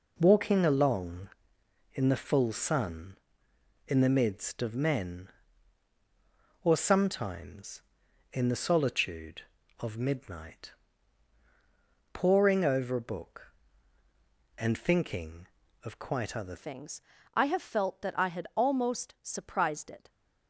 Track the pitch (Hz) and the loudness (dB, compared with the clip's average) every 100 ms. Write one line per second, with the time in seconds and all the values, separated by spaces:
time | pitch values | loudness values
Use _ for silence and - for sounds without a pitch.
0 | _ _ 170 208 - 196 170 135 139 104 | _ _ 6 6 6 4 4 4 2 2
1 | 87 90 98 - _ _ _ _ _ - | -4 -10 -12 -18 _ _ _ _ _ 0
2 | 131 131 - 143 117 110 - 151 98 80 | 2 2 2 2 2 -2 -2 -2 -2 -6
3 | 87 92 _ _ _ _ _ _ - 135 | -14 -20 _ _ _ _ _ _ -2 2
4 | 131 135 117 98 - - 117 117 160 135 | 4 4 2 0 -10 -6 -4 -2 0 0
5 | 90 90 90 _ _ _ _ _ _ _ | -2 -8 -14 _ _ _ _ _ _ _
6 | _ _ _ _ _ _ 175 160 - 196 | _ _ _ _ _ _ 2 2 4 2
7 | 196 - 101 87 85 87 - - _ _ | 2 -2 -6 -6 -12 -16 -16 -18 _ _
8 | _ _ _ 135 123 120 - 170 131 - | _ _ _ -2 0 0 2 2 2 0
9 | - 82 80 - - _ _ _ 117 110 | -4 -6 -12 -16 -20 _ _ _ -8 -4
10 | 127 135 - 85 78 - - - _ _ | -2 -2 -6 -12 -14 -18 -20 -20 _ _
11 | _ _ _ _ _ _ _ _ _ _ | _ _ _ _ _ _ _ _ _ _
12 | _ - 180 196 202 190 170 131 123 127 | _ 0 4 6 6 4 4 2 0 -4
13 | 117 92 - - - _ _ _ _ _ | -2 -8 -8 -18 -20 _ _ _ _ _
14 | _ _ _ _ _ - 113 113 - 175 | _ _ _ _ _ -4 -2 0 2 2
15 | - 90 80 82 90 _ _ _ 113 - | 2 -6 -8 -14 -20 _ _ _ -14 -12
16 | - 135 107 120 92 87 156 127 151 - | -6 -4 -4 -6 -8 -10 -10 -12 -14 -16
17 | _ - _ - 277 339 - 220 190 _ | _ -20 _ -2 0 -2 -2 -2 -2 _
18 | 196 - 185 175 170 - 262 269 247 247 | -6 -2 -2 -4 -6 0 0 2 -2 -4
19 | - - - - - - 165 151 - - | -10 -16 -12 -12 -6 0 0 -2 -12 -18
20 | _ _ _ _ | _ _ _ _